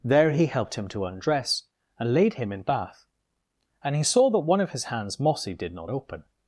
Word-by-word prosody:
There 150 Hz, +5 st, +6 dB
he 160 Hz, +2 st, +3 dB
helped -, -, -3 dB
him 105 Hz, -4 st, -7 dB
to 100 Hz, 0 st, -5 dB
undress, 120 Hz, +9 st, 0 dB, 0.4 s
and 120 Hz, +1 st, 0 dB
laid 205 Hz, -, +4 dB
him 120 Hz, -6 st, -5 dB
in 100 Hz, -1 st, -9 dB
bath. -, -, -3 dB, 0.8 s
And 140 Hz, 0 st, -1 dB
he 150 Hz, -, +1 dB
saw 250 Hz, -, +6 dB
that 215 Hz, -, +4 dB
one 180 Hz, +4 st, +3 dB
of 190 Hz, -, -2 dB
his 130 Hz, -3 st, -4 dB
hands 110 Hz, -3 st, -6 dB
Mossy 145 Hz, -9 st, 0 dB
did 85 Hz, 0 st, -8 dB
not 85 Hz, +2 st, -11 dB
open. 135 Hz, -, -8 dB
135 Hz, 215 wpm, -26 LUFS, 100-155 Hz, 0.8 s, There